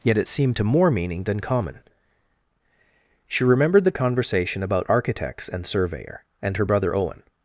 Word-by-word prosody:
Yet 115 -3 +3
it - - +1
seemed 135 -4 +2
to 105 - 0
more 160 - +4
meaning 90 - -3
than 105 +1 -3
common. 125 +4 -3 1.5
She - - -1
remembered 145 +11 +5
the 185 - +3
conversation 125 - -1
about 95 -1 -2
architects - - -2
and 90 -1 -8
surveyor, 90 -5 -3 0.2
and 100 -1 -3
her 105 - +1
brother 100 -1 +1
Owen. 100 - -3
105 Hz, 160 wpm, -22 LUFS, 95-125 Hz, 1.5 s, remembered